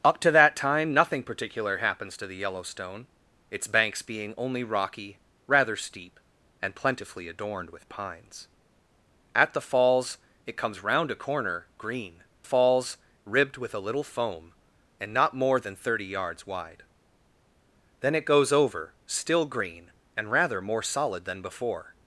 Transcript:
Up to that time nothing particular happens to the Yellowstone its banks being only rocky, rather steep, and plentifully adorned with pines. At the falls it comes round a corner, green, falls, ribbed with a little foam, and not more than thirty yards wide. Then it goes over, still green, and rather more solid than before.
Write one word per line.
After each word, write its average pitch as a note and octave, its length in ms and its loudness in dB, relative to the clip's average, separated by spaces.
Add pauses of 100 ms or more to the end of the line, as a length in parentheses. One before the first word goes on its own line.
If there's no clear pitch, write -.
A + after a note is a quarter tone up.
Up - 180 6
to E3+ 100 6
that D3+ 240 8
time D3+ 380 0
nothing D3 280 2
particular G#2 560 -4
happens G2 400 -4
to G2+ 120 -10
the F#2+ 80 -12
Yellowstone F#2+ 720 -8 (420)
its G2+ 160 -8
banks A2 380 0
being G#2+ 340 -8
only B2 260 -4
rocky, G2+ 540 -4 (300)
rather C3 280 4
steep, - 440 -14 (420)
and F#2+ 140 -6
plentifully G#2+ 520 -4
adorned F#2 440 -8
with - 180 -20
pines. - 580 -12 (880)
At C#3 200 4
the C#3+ 80 -2
falls B2+ 580 4 (260)
it A#2 100 -10
comes G2+ 280 -6
round C#3 260 2
a A2+ 60 -4
corner, G#2 500 -4 (120)
green, G#2+ 440 -10 (200)
falls, B2+ 580 2 (260)
ribbed C3+ 300 2
with A#2+ 200 -8
a G2 100 -6
little C3 180 -2
foam, F2 500 -6 (460)
and G#2+ 140 -10
not C3 220 2
more C3 240 2
than G2+ 160 -8
thirty A2 300 -2
yards F#2 420 -6
wide. F2 360 -10 (1160)
Then D3 160 2
it D#3 100 -2
goes D3 260 6
over, B2 440 2 (100)
still E3 400 0
green, F2+ 460 -8 (240)
and G#2+ 160 -4
rather C3 280 2
more G#2+ 220 -2
solid G#2 440 -4
than F#2+ 180 -8
before. F#2+ 500 -6 (120)